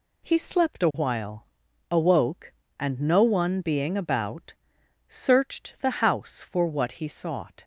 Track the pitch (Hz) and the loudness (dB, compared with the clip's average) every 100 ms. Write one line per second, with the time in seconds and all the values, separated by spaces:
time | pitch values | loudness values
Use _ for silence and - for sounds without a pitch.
0 | _ _ - 330 - 359 330 - 170 151 | _ _ -2 0 2 0 0 0 -2 0
1 | 139 120 104 107 _ _ _ _ _ 170 | -2 -2 -4 -10 _ _ _ _ _ 2
2 | 160 175 123 170 - _ _ - 143 127 | 4 4 4 -2 -16 _ _ -6 -4 -2
3 | 147 175 233 196 175 190 165 143 143 196 | 2 4 4 2 0 -2 -2 -2 -2 -4
4 | 170 127 104 139 - - _ _ _ _ | -2 -2 -2 -8 -16 -20 _ _ _ _
5 | _ - - 254 269 - - _ 262 - | _ -6 2 2 2 -10 -12 _ -4 0
6 | 220 120 - - - 180 170 147 123 - | 0 0 -4 -12 -6 -2 -2 0 -4 -4
7 | 151 - 170 127 - - | -8 -6 -6 -8 -8 -16